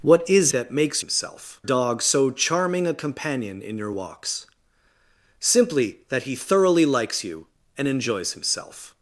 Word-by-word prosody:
What 170 +2 +5
is 190 -5 +6
that 125 -2 -3
makes 150 +2 +1
himself - - -4
dog 125 -3 -1
so 135 -2 +4
charming 180 +6 0
a 165 - -1
companion 135 - -6
in 110 +2 -10
your 105 -1 -7
walks? 95 -3 -7 0.9
Simply 310 +8 +3
that 125 - -2
he 130 0 -6
thoroughly 180 +2 +4
likes 125 -7 -1
you 80 +1 -12 0.3
and 140 0 -2
enjoys 135 -2 -2
himself. - - -4
140 Hz, 145 wpm, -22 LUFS, 125-170 Hz, 0.9 s, is